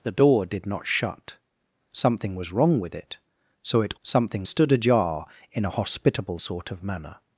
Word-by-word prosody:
The - - -4
door 140 -8 +5
did 95 0 -7
not 100 -3 -6
shut - - -2 0.6
something 110 -5 +1
was 90 -1 -7
wrong 155 - +4
with 85 -7 -8
it, - - -11 0.4
so 115 - +3
it 105 - -4
something 110 -6 +1
stood 155 - +3
ajar 115 - +3 0.3
in - - -3
a - - -2
hospitable 90 -3 0
sort 85 +1 -5
of 90 -2 -14
manner. 90 -8 -9
100 Hz, 170 wpm, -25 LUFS, 90-120 Hz, 0.6 s, door